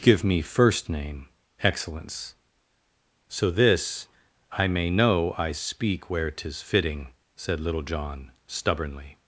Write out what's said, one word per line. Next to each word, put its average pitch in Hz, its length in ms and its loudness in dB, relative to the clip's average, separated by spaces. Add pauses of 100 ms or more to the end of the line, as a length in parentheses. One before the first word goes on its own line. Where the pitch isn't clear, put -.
"Give 107 220 8
me 92 180 2
first - 480 2
name, 73 400 -8 (320)
excellence, - 720 -4 (920)
so - 240 0
this 98 560 2 (420)
I 95 200 0
may 87 220 0
know 92 460 4
I 82 140 -2
speak - 580 -4
where 80 220 -2
'tis 76 320 -10
fitting," 76 460 0 (260)
said 82 240 -4
Little 80 240 -2
John, 71 480 -6 (160)
stubbornly. 71 720 -4 (100)